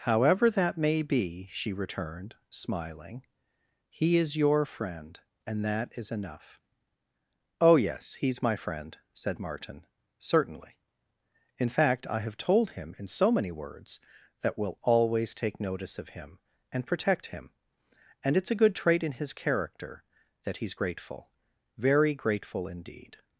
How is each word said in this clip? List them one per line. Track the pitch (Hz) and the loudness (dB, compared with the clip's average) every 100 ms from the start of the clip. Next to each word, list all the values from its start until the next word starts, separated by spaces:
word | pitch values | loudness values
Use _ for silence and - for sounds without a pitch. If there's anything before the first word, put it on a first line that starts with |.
'However | - 113 135 190 233 | 2 4 4 6 4
that | 214 175 - | 4 0 2
may | 151 156 | 2 2
be,' | 147 135 90 87 95 | 2 0 0 -6 -10
she | - 110 | -6 -4
returned, | 98 95 - 80 85 101 - _ | -4 -4 -4 -6 -6 -12 -16 _
smiling, | - - 92 80 78 85 123 _ _ _ _ _ _ _ | -6 -4 -4 -6 -10 -12 -14 _ _ _ _ _ _ _
'he | - 165 170 | 0 2 4
is | 160 | 2
your | 151 147 151 | 2 4 4
friend, | 147 - 101 82 78 - _ _ | 0 -4 -6 -6 -12 -18 _ _
and | - 107 | -6 -2
that | 107 107 120 | 0 0 -4
is | - 110 | -6 -6
enough.' | 110 95 76 - - _ _ _ _ _ _ _ _ _ _ | -4 -6 -10 -18 -20 _ _ _ _ _ _ _ _ _ _
'Oh, | 165 | 8
yes, | 160 95 67 - | 8 4 -2 -10
he's | - 135 123 | -2 -2 0
my | 120 | 0
friend,' | 107 - 78 76 - _ | 0 -4 -6 -10 -16 _
said | - 156 120 | -6 -6 -4
Martin, | 90 76 - 73 _ _ _ _ | -6 -8 -10 -16 _ _ _ _
'certainly. | - 165 - 76 - _ _ _ _ _ _ _ _ _ | 2 2 2 -10 -16 _ _ _ _ _ _ _ _ _
In | 123 | 0
fact, | - 143 131 - | 2 2 2 -2
I | 110 | -4
have | 107 107 | -4 -4
told | - 208 226 | 2 2 2
him | - 78 87 | -6 -12 -10
in | 101 | -6
so | - 202 | 2 2
many | 226 95 | 2 0
words | 78 71 73 - - _ - _ _ | -6 -10 -10 -10 -10 _ -20 _ _
that | 117 - | -2 0
we'll | 101 - | -4 -2
always | - 117 113 113 113 | 4 4 4 2 -2
take | - 110 - | -2 -4 -2
notice | 98 92 92 - | -6 -4 -6 -6
of | 85 | -8
him, | - 76 - _ _ _ | -14 -16 -18 _ _ _
and | 127 123 | -8 -4
protect | 180 - 180 - | -2 0 0 -4
him; | 156 64 _ _ _ _ _ _ _ | -12 -14 _ _ _ _ _ _ _
and | 135 165 | 0 0
it's | - | 0
a | 208 | 4
good | 214 - | 4 4
trait | - 170 | 2 2
in | 160 127 | 0 -2
his | 147 | -6
character | - 156 117 82 - 69 - _ _ _ _ | -2 0 0 -2 -8 -12 -12 _ _ _ _
that | - 92 | -8 -4
he's | 104 | -6
grateful | - 95 85 - - - _ _ _ _ - | -2 -4 -4 -12 -14 -14 _ _ _ _ -2
very | 127 143 151 | 4 4 4
grateful | 143 113 104 - 98 87 | 0 -2 -2 -4 -6 -6
indeed. | 87 85 - - - _ | -8 -12 -16 -18 -20 _